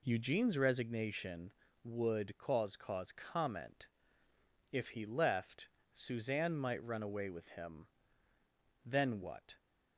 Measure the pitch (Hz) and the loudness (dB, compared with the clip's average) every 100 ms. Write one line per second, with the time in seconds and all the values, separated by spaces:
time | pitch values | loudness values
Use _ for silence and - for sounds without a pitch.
0 | 127 117 120 175 247 147 135 127 113 117 | 4 2 4 4 4 6 4 4 0 0
1 | 110 - 95 85 90 _ _ _ 120 117 | -2 -2 -6 -6 -10 _ _ _ -6 2
2 | 117 110 101 - - 123 104 - - 95 | 2 2 0 -6 2 2 2 -4 -4 -4
3 | 90 - - 170 147 95 60 - - _ | -4 -10 -4 0 0 -2 -8 -14 -20 _
4 | _ _ _ _ _ _ _ 135 - 117 | _ _ _ _ _ _ _ -2 -2 -6
5 | 104 123 156 95 - - - _ _ - | -4 2 4 4 -2 -16 -18 _ _ -10
6 | - 120 113 139 170 156 127 120 117 113 | -4 -2 0 0 2 2 0 -2 -2 -2
7 | 104 101 101 85 - - 85 80 80 _ | -2 -2 -2 -4 -8 -10 -10 -10 -16 _
8 | _ _ _ _ _ _ _ _ 120 139 | _ _ _ _ _ _ _ _ 0 2
9 | 135 107 90 58 - - _ _ _ | 2 0 -4 -8 -12 -16 _ _ _